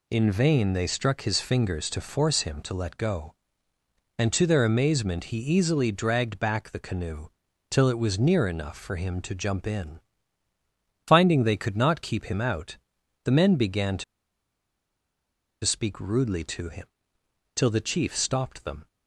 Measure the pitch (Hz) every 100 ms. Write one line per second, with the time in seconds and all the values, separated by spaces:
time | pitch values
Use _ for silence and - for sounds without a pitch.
0 | _ 113 110 98 139 147 101 92 90 -
1 | 135 135 - 98 - 127 107 78 - -
2 | - - 151 143 - 76 - 92 87 -
3 | 110 90 78 _ _ _ _ _ _ _
4 | _ - 117 - 175 156 113 113 143 147
5 | 101 85 - 117 131 180 165 156 120 101
6 | 113 120 120 104 110 107 - 95 - 90
7 | 85 76 80 _ _ _ _ - 131 117
8 | 113 95 139 185 98 82 73 - - 90
9 | 92 90 - 95 101 95 107 107 80 78
10 | _ _ _ _ _ _ _ _ _ _
11 | - 160 180 151 110 107 - 98 135 175
12 | - 107 - 95 123 85 - - _ _
13 | _ _ - 139 196 160 104 98 98 95
14 | - _ _ _ _ _ _ _ _ _
15 | _ _ _ _ _ _ 107 - 107 -
16 | 95 117 123 92 80 - 85 76 - _
17 | _ _ _ _ _ - 127 110 - 180
18 | 127 - - 131 131 - - 73 80 _